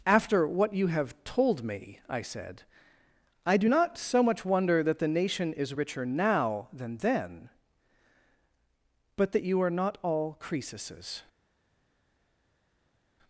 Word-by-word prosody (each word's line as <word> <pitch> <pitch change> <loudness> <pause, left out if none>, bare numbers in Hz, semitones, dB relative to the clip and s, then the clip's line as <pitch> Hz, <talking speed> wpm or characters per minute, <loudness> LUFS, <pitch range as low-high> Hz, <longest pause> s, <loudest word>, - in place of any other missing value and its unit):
"After 200 -4 +5
what 205 +7 +1
you 195 0 +1
have 150 -7 -2
told 245 - +1
me," 100 -4 -9
I - - -3
said, - - -11 0.8
"I 185 +3 +5
do 215 +2 +3
not 335 +6 +4
so 245 -1 +3
much 230 -5 +1
wonder 185 -3 +3
that 160 0 0
the 160 - 0
nation 170 0 0
is 140 -2 -4
richer 140 -2 -4
now 125 - +1
than 120 -4 -10
then, 85 -6 -2 1.7
but 195 -1 +1
that 215 - +2
you 185 0 +1
are 180 - +2
not 190 +4 -2
all 155 -3 -2
Croesuses." 150 -9 -8
175 Hz, 130 wpm, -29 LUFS, 145-200 Hz, 1.7 s, After